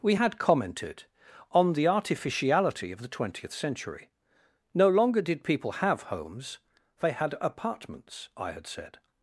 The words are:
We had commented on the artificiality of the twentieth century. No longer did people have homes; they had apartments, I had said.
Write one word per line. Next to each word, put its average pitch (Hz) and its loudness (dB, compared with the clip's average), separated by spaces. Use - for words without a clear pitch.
We 208 4
had 214 2
commented 98 2
on 180 6
the 151 4
artificiality 143 0
of 104 -14
the 120 -12
twentieth - -8
century. - -8
No 190 6
longer 220 4
did 160 -4
people - -2
have 190 0
homes; 90 -10
they 165 2
had 147 -4
apartments, - -8
I 90 -6
had 82 -14
said. - -14